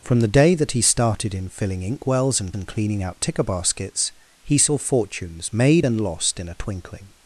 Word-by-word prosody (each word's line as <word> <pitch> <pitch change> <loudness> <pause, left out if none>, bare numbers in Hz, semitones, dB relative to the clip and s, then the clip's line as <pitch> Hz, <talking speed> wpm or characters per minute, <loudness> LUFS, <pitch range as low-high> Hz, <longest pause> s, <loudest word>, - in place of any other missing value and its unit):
From 125 -2 +1
the 115 - +3
day 140 - +6
that 150 -4 -1
he 120 - -2
started 110 -2 +3
in 95 -1 -8
filling 95 -1 -6
inkwells 130 +2 0
and 95 -3 -9
and 95 -3 -9
cleaning 105 -1 -4
out 90 -2 -9
ticker 165 -1 -1
baskets, 95 +1 -1 0.3
he 145 - 0
saw 145 +1 +5
fortunes 100 - -4
made 140 +8 +4
and 115 -5 0
lost 90 -4 -1
in 90 -3 -10
a 85 - -12
twinkling. 95 0 -12
105 Hz, 200 wpm, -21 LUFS, 95-130 Hz, 0.3 s, day